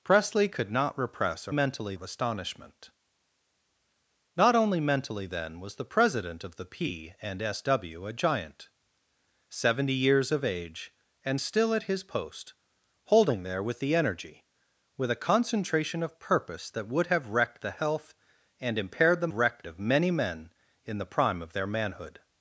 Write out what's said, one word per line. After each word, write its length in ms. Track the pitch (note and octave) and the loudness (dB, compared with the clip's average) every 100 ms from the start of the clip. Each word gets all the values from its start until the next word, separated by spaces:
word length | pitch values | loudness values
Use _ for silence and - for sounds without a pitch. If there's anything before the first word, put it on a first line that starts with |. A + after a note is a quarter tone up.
Presley 460 | - G3 G3+ G#3+ G#3 | 6 6 6 2 2
could 220 | - G2+ | 0 0
not 260 | A#2 C#3+ - | 0 0 -2
repress 500 | B2 - F#2+ D#2+ - | -6 0 0 0 -2
a 60 | |
mentally 460 | D3 C#3 - G#2 | 0 0 -2 -8
of 100 | F#2+ | -8
astonishment. 880 | F2+ - B2 G#2+ F2+ - G2 _ - _ _ _ _ _ _ _ _ _ _ _ _ _ _ | -10 -4 -2 -2 -6 -10 -18 _ -20 _ _ _ _ _ _ _ _ _ _ _ _ _ _
Not 200 | - A3 | 4 6
only 240 | A#3 A3 F3 | 6 4 2
mentally, 460 | D3 C#3 - G#2 | 2 0 0 -6
then, 340 | F#2+ F2+ D#2+ E2+ | -4 -4 -6 -8
was 180 | G2 - | -12 -10
the 100 | A#2+ | -2
President 560 | - A#3 C3 F2 E2 | 2 2 2 -4 -8
of 140 | F2+ - | -10 -10
the 100 | F#2 | -12
P. 480 | - E3 E2+ D#2+ - | -6 -6 -6 -14 -12
and 180 | G#2+ F#2+ | -8 -4
S 220 | A2 G2+ | -4 -4
W 420 | - C3+ F2 E2 | 0 0 0 -10
a 80 | G2 | -10
giant. 560 | A#2 E3+ C3 D#2 - - _ _ _ _ _ _ _ _ | 0 0 0 -4 -16 -20 _ _ _ _ _ _ _ _
Seventy 460 | - A#2+ A#2 C#3 | 0 0 2 0
years 360 | C3 C3 C#3 B2+ | 2 4 4 4
of 140 | D3+ | 0
age 480 | C3 F2+ E2+ D#2+ - _ _ _ | 0 -2 -6 -12 -16 _ _ _
and 160 | C3+ C3+ | -4 -4
still 340 | - G#3+ A3+ | 0 0 2
at 120 | A3 | 0
his 180 | - F#3+ | -2 -6
post, 520 | - A2+ D#2 - - _ _ _ _ _ | -2 -4 -4 -10 -18 _ _ _ _ _
holding 400 | - A3 F#3 G#2+ | 4 6 6 2
there 180 | F2+ F#2 | -2 -2
with 160 | G#2+ A#2+ | -2 -2
the 160 | C#3 | 0
energy, 500 | E3 C#3 F2 D#2 D2+ _ _ _ _ _ - | 2 2 -2 -10 -18 _ _ _ _ _ -6
with 140 | B2+ | -2
a 140 | A#2 | -2
concentration 760 | - G#3+ A#3 G#3+ F3 D#3 D3+ E3+ | 2 2 2 -2 0 0 0 -4
of 160 | E3 _ | -6 _
purpose 500 | - F3 - E2+ - | 0 0 0 -12 -8
that 180 | A2+ G#2 | -8 -2
would 180 | C#3 E3+ | 0 2
have 220 | F3 B2 | 0 2
wrecked 320 | A2+ A#2+ - | 2 2 0
the 100 | G#2 | -8
health 440 | - D#3 D#3 - - _ _ _ _ | -4 -2 -2 -8 -20 _ _ _ _
and 180 | B2+ A2 | -2 -2
impaired 440 | F#2+ - D#3+ F3 | -4 0 2 2
the 80 | E3 | -2
wrecked 320 | G#2 A#2+ - | 0 0 0
of 140 | F2 E2+ | -14 -6
many 320 | G#2 C#3+ F3+ | 2 2 2
men 420 | E3+ G#2 D#2+ E2 _ _ _ | 0 -2 -4 -12 _ _ _
in 140 | - G#2 | -8 -8
the 80 | F#2 | -4
prime 340 | - B2 F2+ | 0 0 0
of 120 | E2 | -4
their 140 | G2 G2 | -4 -2
manhood. 540 | A2 G#2 - D#2 - _ _ | -2 -4 -6 -14 -16 _ _